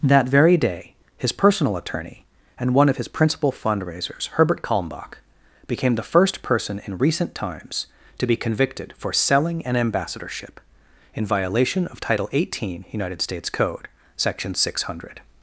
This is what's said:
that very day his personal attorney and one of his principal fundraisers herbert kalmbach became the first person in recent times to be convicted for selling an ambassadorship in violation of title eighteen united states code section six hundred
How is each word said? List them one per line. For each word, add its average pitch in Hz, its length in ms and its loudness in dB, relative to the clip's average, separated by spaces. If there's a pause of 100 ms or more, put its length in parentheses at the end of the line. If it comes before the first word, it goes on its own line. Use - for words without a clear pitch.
that 139 240 6
very 151 300 6
day 95 380 -2 (200)
his - 160 -2
personal - 460 2
attorney - 480 -8 (340)
and 123 140 0
one 143 160 6
of 131 80 0
his 120 100 -4
principal 156 440 2
fundraisers 92 800 -4
herbert - 340 2
kalmbach 85 560 -4 (480)
became 127 260 0
the 117 160 -2
first 185 340 4
person 107 440 -2
in 95 120 -6
recent 160 380 0
times - 520 -8 (300)
to 123 100 0
be 113 100 2
convicted 117 600 -2
for 98 140 -6
selling 160 560 0
an 123 80 -2
ambassadorship - 880 -4 (520)
in 113 120 -2
violation 104 640 0
of - 120 -12
title 101 320 0
eighteen 101 600 -4
united 92 300 -4
states - 280 -6
code - 400 -2 (260)
section - 400 -4
six - 280 -2
hundred - 360 -10 (240)